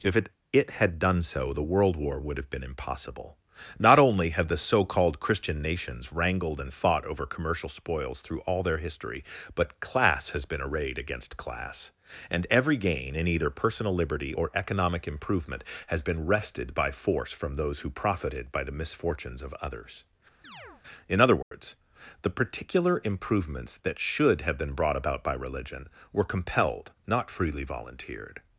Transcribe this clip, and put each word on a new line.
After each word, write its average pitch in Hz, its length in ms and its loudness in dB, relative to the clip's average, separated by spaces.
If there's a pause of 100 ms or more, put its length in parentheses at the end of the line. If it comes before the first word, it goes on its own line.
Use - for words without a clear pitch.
If 98 120 4
it 110 140 4 (220)
it 139 200 6
had 87 280 2
done 92 220 6
so 69 320 0
the 73 100 0
world 92 320 6
war 71 240 -2
would 73 180 -4
have 67 120 -6
been 65 140 -6
impossible. 64 760 -8 (420)
Not 120 200 12
only 98 320 6
have 80 180 2
the 82 80 2
so 104 260 6
called 87 360 2
Christian 80 420 0
nations 78 500 -4
wrangled 85 480 0
and 67 140 -8
fought 82 320 2
over 73 200 -4
commercial 80 440 -4
spoils 69 520 -4
through - 200 -6
all 92 220 -2
their 85 160 0
history 71 440 -8 (300)
but - 260 -2
class - 500 2
has 71 160 -4
been 76 160 -4
arrayed 69 360 -4
against - 400 -8
class - 540 -10 (380)
and 87 200 -2
every 135 280 4
gain 71 380 -2
in 82 120 0
either 80 220 2
personal 110 440 0
liberty 73 400 -2
or 82 240 -2
economic 90 520 0
improvement 73 560 -4 (240)
has 85 140 -2
been 82 240 -2
wrested 98 480 0
by 69 160 0
force 76 440 -2
from 69 220 -6
those 71 260 -2
who - 80 -6
profited 69 640 -4
by 71 120 -2
the 67 80 -8
misfortunes 71 720 -6
of 67 120 -12
others. - 500 -12 (1040)
In 95 120 2
other 120 160 8
words, - 380 -10 (480)
the 98 80 2
particular 175 760 0
improvements 87 720 -2
that - 200 -4
should 123 440 4
have 76 160 -2
been 73 140 -4
brought 73 240 2
about 67 280 -4
by 73 100 -2
religion 65 540 -8 (240)
were 98 120 2
compelled, - 680 0 (140)
not 117 220 0
freely 73 360 -2
volunteered. 58 760 -10 (180)